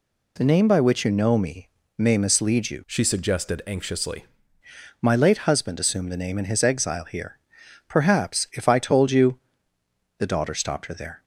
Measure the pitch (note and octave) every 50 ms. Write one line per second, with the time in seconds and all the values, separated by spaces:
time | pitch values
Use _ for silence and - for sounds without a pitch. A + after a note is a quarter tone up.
0 | _ _ _ _ _ _ _ - A#2+ C#3 D#3 F3+ G#3 A3 G#3 E3 B2+ B2 B2 -
1 | - A2+ G2+ G2+ G#2 A2+ A#2+ A2+ F#2+ D#2 D2+ F#2+ - _ _ _ _ _ _ -
2 | A2 A#2 A2+ G2+ G2+ G2 - - A2 G#2+ A#2 A#2+ G#2+ - C#2 B1+ - - - -
3 | A#2 - - F#2 E2+ G#2 F#2+ F2 - - F2 D#2+ - - G2+ F2+ - - F2 -
4 | - F2 - D2+ - _ _ _ _ _ _ _ _ - - - - - _ _
5 | - A#2 A#2 A#2+ D3 F3+ G#3+ - - - D3+ - - - E2+ - F2+ - - F#2+
6 | F#2 F2+ F2+ F2+ F2+ F2+ F#2 G#2 G2 F#2+ A2 G#2+ A#2 B2 C3 B2+ - F2 D#2+ E2+
7 | E2 - - F2 D#2+ - - _ _ _ _ - - - - - _ _ - D#3
8 | C#3+ F#3 G#3 D#3 F#2 - - - - _ - C3 - - A#2+ B2+ - - C#3 C3
9 | C#3 C3 C3+ C3 C3 B2+ B2 _ _ _ _ _ _ _ _ _ _ _ _ _
10 | _ _ _ _ G#2 F2+ F#2+ E2 D2+ - D#2 - - - C#2+ D2 - - E2 -
11 | D#2 E2 - - _